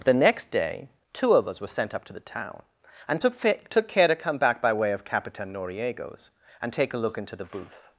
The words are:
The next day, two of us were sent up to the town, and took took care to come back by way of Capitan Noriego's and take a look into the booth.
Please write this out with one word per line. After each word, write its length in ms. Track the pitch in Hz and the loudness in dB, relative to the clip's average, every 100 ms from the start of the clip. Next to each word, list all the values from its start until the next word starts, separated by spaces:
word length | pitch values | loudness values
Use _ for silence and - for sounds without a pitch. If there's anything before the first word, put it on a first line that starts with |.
The 100 | - | 4
next 340 | 127 170 240 - | 6 4 2 -4
day, 380 | 107 80 - - _ _ | -2 -2 -6 -14 _ _
two 200 | - 254 | -2 4
of 140 | 170 98 | 4 4
us 140 | 92 | -8
were 60 | 101 | -8
sent 260 | - 107 | -6 -6
up 120 | 104 | -6
to 80 | - | -10
the 140 | 92 - | -18 -12
town, 360 | 117 101 - _ _ - - - | -10 -10 -14 _ _ -20 -18 -6
and 140 | 156 | 0
took 140 | 247 247 226 - - | 0 2 0 0 0
took 200 | 226 214 | 0 2
care 180 | 202 170 | 4 4
to 80 | 160 | 4
come 220 | 170 143 | -2 2
back 240 | 127 117 | 2 2
by 100 | 117 | 0
way 200 | 110 107 | 2 0
of 120 | 101 | 0
Capitan 480 | - 107 104 - 98 | -2 -4 -4 -10 -10
Noriego's 800 | 98 92 98 120 107 71 - - _ _ - | -8 -8 -6 -6 -6 -12 -14 -20 _ _ -10
and 100 | 120 | -8
take 220 | 131 135 | -2 -2
a 40 | 120 | 0
look 200 | 113 - | -2 -4
into 180 | 101 95 | -10 -12
the 80 | |
booth. 440 | 90 101 76 - - | -10 -12 -14 -20 -20